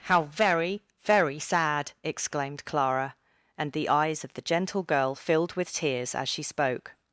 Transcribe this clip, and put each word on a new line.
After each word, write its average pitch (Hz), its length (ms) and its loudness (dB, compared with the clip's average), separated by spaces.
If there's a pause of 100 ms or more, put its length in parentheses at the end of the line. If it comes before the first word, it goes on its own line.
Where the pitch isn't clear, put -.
"How 180 180 4
very, 175 580 2 (200)
very 156 400 4
sad!" 151 500 0 (140)
exclaimed 143 580 -6
Clara; 135 540 0 (400)
and 147 160 -4
the 156 160 -2
eyes 151 340 2
of - 120 -14
the - 120 -10
gentle 185 360 0
girl 135 300 2
filled 165 420 0
with 180 180 -4
tears 127 420 -4
as 135 140 -4
she - 140 -6
spoke. - 500 -4 (200)